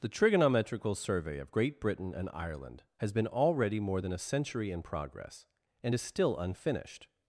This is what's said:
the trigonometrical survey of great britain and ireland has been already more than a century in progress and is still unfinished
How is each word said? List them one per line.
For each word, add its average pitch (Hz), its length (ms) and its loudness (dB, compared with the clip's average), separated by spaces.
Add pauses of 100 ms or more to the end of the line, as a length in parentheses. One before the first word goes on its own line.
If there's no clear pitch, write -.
the 117 80 -2
trigonometrical 127 840 4
survey 80 420 -2
of 69 160 -8
great 131 300 0
britain 95 340 -2
and 92 180 -4
ireland 73 500 -8 (160)
has 107 120 -2
been 110 160 2
already 120 540 2
more 95 200 0
than 92 120 -2
a 90 60 -2
century 123 520 -2
in 85 140 -4
progress - 640 -8 (340)
and 120 140 0
is 120 80 0
still 147 360 0
unfinished 95 680 -4 (220)